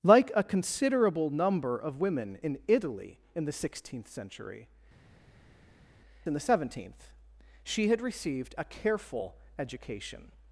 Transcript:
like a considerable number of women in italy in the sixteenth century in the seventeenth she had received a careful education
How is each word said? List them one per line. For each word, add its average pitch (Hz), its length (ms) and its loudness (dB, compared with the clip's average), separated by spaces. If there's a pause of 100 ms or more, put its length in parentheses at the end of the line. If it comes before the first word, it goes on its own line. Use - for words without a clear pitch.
like 240 300 10
a 202 100 4
considerable 196 840 2
number 147 480 2
of 143 240 -4
women 120 400 -2
in 143 160 -2 (100)
italy 131 520 0 (160)
in 165 100 -2
the 147 60 -4
sixteenth - 560 -8
century 107 600 -12 (1600)
in 156 60 -2
the 147 60 -2
seventeenth 135 760 -2 (500)
she 214 240 0
had 226 140 2
received 151 540 -6
a 160 80 -6
careful 151 720 -4 (220)
education - 760 -10 (200)